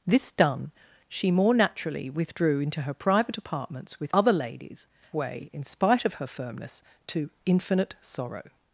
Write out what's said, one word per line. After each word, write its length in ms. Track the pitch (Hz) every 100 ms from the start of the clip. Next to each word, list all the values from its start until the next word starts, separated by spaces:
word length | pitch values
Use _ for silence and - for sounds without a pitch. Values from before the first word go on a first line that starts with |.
This 260 | - 240 -
done 400 | - 151 127 139 _ _ _ _
she, 160 | - 190
more 240 | 180 202
naturally, 560 | 240 202 - 160 143 135
withdrew 520 | 147 165 - 165 143
into 220 | 143 156
her 100 | 135
private 440 | 139 - 202 233 -
apartments 640 | - 147 127 127 - -
with 140 | 147
other 200 | 190 214
ladies 520 | 185 120 127 - - - _ _
way, 380 | 156 127 - -
in 120 | 147
spite 400 | 139 - 190 247
of 100 | 196
her 120 | - 135
firmness, 560 | - 123 117 110 - _ _ -
to 220 | 170 147 _ 185
"infinite 500 | 180 - 185 190 -
sorrow." 440 | - - 123 107 - _ _